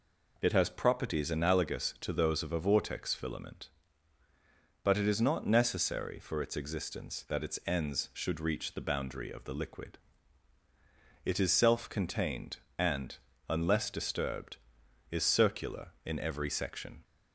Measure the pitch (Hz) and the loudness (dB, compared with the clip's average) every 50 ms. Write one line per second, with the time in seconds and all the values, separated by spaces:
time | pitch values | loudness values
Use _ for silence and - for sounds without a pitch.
0 | _ _ _ _ _ _ _ _ - 90 95 98 90 - - - - 123 127 - | _ _ _ _ _ _ _ _ 0 4 6 6 4 4 0 2 4 4 4 4
1 | - - 85 78 73 78 82 78 82 87 95 92 85 76 71 64 - - - - | -2 0 0 0 0 0 0 2 4 4 6 4 4 2 -2 -4 -4 -6 -6 -6
2 | - - 85 82 82 80 80 78 82 73 80 82 85 98 104 107 - - - 55 | -6 -2 2 2 2 2 2 0 -2 -2 -2 0 4 4 4 4 4 0 -8 -6
3 | - - - - - 64 57 50 50 50 - - - - _ _ _ _ _ _ | -6 -8 -8 -6 -6 -6 -6 -6 -8 -12 -14 -16 -18 -18 _ _ _ _ _ _
4 | _ _ _ _ _ _ _ _ _ _ _ _ _ _ _ _ _ 98 98 104 | _ _ _ _ _ _ _ _ _ _ _ _ _ _ _ _ _ 4 4 4
5 | 101 104 104 101 113 131 160 170 - 87 110 117 120 - - - - - - 55 | 4 2 4 4 4 2 2 0 2 4 4 4 4 2 0 -2 -2 -2 -2 -4
6 | 52 50 50 - - - 80 76 71 - - 76 71 71 80 76 - - - - | -4 -6 -8 -10 -8 -4 -2 -2 -2 -2 -4 -6 -4 -4 -6 -6 -6 -6 -8 -10
7 | 50 50 - - - _ 76 71 76 73 - - _ - 90 87 78 73 69 - | -10 -8 -10 -12 -6 _ -4 -4 -2 -4 -8 -6 _ 0 0 0 0 0 -2 -4
8 | - - _ - - 95 85 78 80 82 78 - - - - - 69 76 73 67 | -6 -6 _ -6 -4 -4 -2 0 0 -2 -2 -2 -4 -8 -8 -6 -2 -2 -2 -2
9 | 69 65 64 65 58 53 - 55 - - 67 76 78 - - - 65 67 - - | -2 -4 -6 -8 -8 -8 -10 -10 -8 -6 -4 -4 -4 -6 -6 -12 -12 -12 -14 -20
10 | _ _ _ _ _ _ _ _ _ _ _ _ _ _ _ _ _ _ _ _ | _ _ _ _ _ _ _ _ _ _ _ _ _ _ _ _ _ _ _ _
11 | _ - - _ - - 90 - 95 87 - - 120 117 117 113 - - - 110 | _ -20 -20 _ -4 -2 2 2 2 2 4 6 6 6 6 4 0 -6 -2 -2
12 | 95 82 - 113 95 78 65 57 50 - - - _ _ _ - 90 85 71 69 | -2 -2 0 -2 0 0 -2 -4 -8 -10 -12 -16 _ _ _ 0 0 0 0 0
13 | 67 53 - - _ _ _ _ _ - 82 82 82 87 104 107 - - - 101 | -4 -8 -12 -18 _ _ _ _ _ -2 0 2 4 4 2 2 2 -4 -6 -6
14 | - - - - 80 65 55 50 50 - - - _ - _ _ _ _ _ _ | -6 -4 -4 -2 -2 -2 -4 -6 -8 -12 -18 -20 _ -20 _ _ _ _ _ _
15 | _ _ 82 82 - - - - 113 101 - - - 60 52 50 - - _ _ | _ _ -4 -2 0 2 4 4 4 4 4 -2 -6 -6 -6 -6 -10 -14 _ _
16 | _ - 80 73 - 80 73 71 73 73 - - - - - - - - - 73 | _ -4 -4 -2 -2 -4 -2 -2 -4 -4 -2 -4 -6 -6 -8 -10 -12 -12 -14 -16
17 | - _ _ _ _ _ | -20 _ _ _ _ _